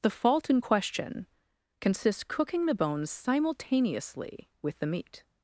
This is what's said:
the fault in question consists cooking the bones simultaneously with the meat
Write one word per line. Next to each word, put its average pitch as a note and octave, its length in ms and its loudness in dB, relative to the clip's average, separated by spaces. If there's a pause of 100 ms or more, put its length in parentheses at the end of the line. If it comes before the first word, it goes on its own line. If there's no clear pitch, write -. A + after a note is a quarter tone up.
the A3 60 4
fault C#4 400 2
in B3+ 120 6
question - 640 -2 (540)
consists G3 440 2
cooking E4+ 420 -2
the D#4 80 2
bones D3+ 360 -2
simultaneously B3+ 1400 -2 (140)
with D3 180 -6
the D3 80 -2
meat - 380 -6 (200)